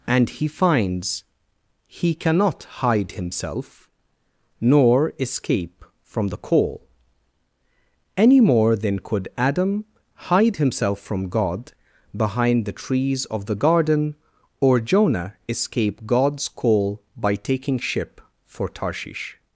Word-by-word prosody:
and 125 0 +3
he 155 - -3
finds 115 - 0 0.6
he 170 -1 -1
cannot 165 +4 +1
hide 110 -8 -1
himself 90 0 -7 0.8
nor 135 +3 +5
escape 95 -9 -3 0.2
from 105 -2 -3
the 95 - -6
call, - - 0 1.3
any 240 +7 +7
more 115 - +5
than 100 -2 -2
could 100 -2 -4
Adam 185 - 0 0.3
hide 205 +5 +2
himself 110 -8 0
from 95 -2 -5
God 90 +6 -2 0.4
behind 120 +1 +1
the 100 - -5
trees 130 0 -2
of 110 -2 -6
the 105 -1 -2
garden, 150 +3 +2 0.4
or 130 -2 +5
Jonah 115 - +1 0.2
escape 110 -2 -2
God's 140 +5 +1
call 105 -3 0 0.2
by 100 -1 0
taking 130 +5 -2
ship - - -4 0.2
for - - -6
Tarshish. - - -8
125 Hz, 115 wpm, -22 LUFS, 105-150 Hz, 1.3 s, any